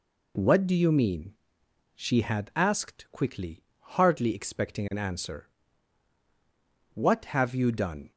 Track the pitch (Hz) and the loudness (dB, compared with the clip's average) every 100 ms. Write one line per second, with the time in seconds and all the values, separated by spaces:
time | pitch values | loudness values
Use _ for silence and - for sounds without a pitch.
0 | _ _ _ - 98 185 185 175 170 156 | _ _ _ -2 4 4 4 2 4 4
1 | 110 85 90 _ _ _ _ _ _ - | 2 0 -8 _ _ _ _ _ _ -12
2 | - 120 107 110 104 - 190 208 - - | 0 0 2 -4 -4 0 0 0 -6 -16
3 | - - 135 - 87 80 _ _ - - | -20 -4 -4 -4 -10 -10 _ _ -8 2
4 | 185 156 117 101 - - 104 - 101 101 | 2 4 -2 -2 -8 -6 -4 -4 -6 -4
5 | 101 87 - 76 - _ _ _ _ _ | -4 -6 -8 -12 -14 _ _ _ _ _
6 | _ _ _ _ _ _ _ _ _ - | _ _ _ _ _ _ _ _ _ 0
7 | 139 226 - 139 127 127 123 113 95 76 | 2 2 0 0 0 2 0 0 -4 -6
8 | 69 | -14